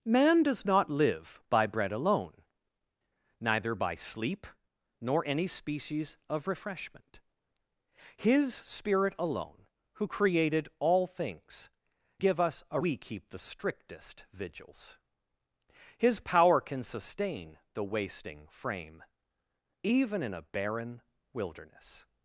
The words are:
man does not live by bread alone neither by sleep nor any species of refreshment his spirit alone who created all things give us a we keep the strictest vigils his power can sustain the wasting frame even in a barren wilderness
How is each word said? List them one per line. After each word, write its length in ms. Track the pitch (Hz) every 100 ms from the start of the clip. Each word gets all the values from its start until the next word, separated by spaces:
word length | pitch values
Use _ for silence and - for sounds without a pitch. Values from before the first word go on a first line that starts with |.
man 380 | 226 247 294 339
does 240 | 294 233
not 240 | 202 190 -
live 540 | 143 143 80 - - _
by 200 | 113 110
bread 240 | 110 98
alone 500 | 104 170 190 85 - _ _ _ _ _ _ _ _ _ _
neither 300 | 113 110 113
by 220 | 104 92
sleep 500 | 85 - 110 113 196 - _ _ _ _ _
nor 260 | 120 151
any 220 | 160 143 185
species 680 | - - 147 - 151 151 - _
of 180 | 151 165
refreshment 760 | 185 208 - - - _ - _ _ _ _ _ _ _ _ -
his 380 | - 208 277 277
spirit 640 | - - - 208 196 196 -
alone 480 | 170 107 76 - _ _ _
who 140 | - 208
created 600 | - 202 170 160 156 147 _
all 300 | 151 185 180
things 640 | - 135 82 _ - - _ _ _ _ _
give 220 | 190 165
us 240 | 170 - -
a 80 | 147
we 200 | 170 120
keep 320 | - 104 _
the 80 | 90
strictest 880 | - - 196 - - 85 - - -
vigils 680 | 95 92 - - - - - _ _ _ _ _ _ _ - - _
his 240 | 240 214
power 400 | - 175 175 151
can 220 | - 135
sustain 720 | 117 113 - - 202 123 80 78 _
the 100 | -
wasting 640 | 101 107 98 - - 76 76
frame 560 | - 131 98 78 80 - _ _ _ _ _ _ _
even 380 | 196 254 127 139
in 100 | 120
a 100 | 87
barren 600 | - 98 101 113 117 120 _ _ _
wilderness 720 | 117 95 80 78 - - - _ _